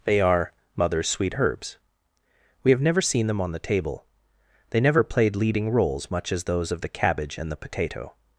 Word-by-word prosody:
They 105 -2 +3
are 90 -2 +3 0.2
"mother's 80 - 0
sweet 95 -2 -1
herbs." - - -1 0.9
We 130 - +7
have 135 0 +6
never 165 +5 +3
seen 120 -9 +2
them 105 -2 -1
on 90 -2 -3
the 80 - -7
table. - - -3 0.6
They 115 - +2
never 150 +5 +5
played 110 -4 +1
leading 110 +1 0
roles 75 - 0
much 90 +2 -4
as 90 -1 -2
those 85 -2 -2
of - - -4
the - - -4
cabbage 75 -2 -1
and 80 +1 -6
the 75 - -6
potato. - - -6
100 Hz, 195 wpm, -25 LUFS, 85-115 Hz, 0.9 s, We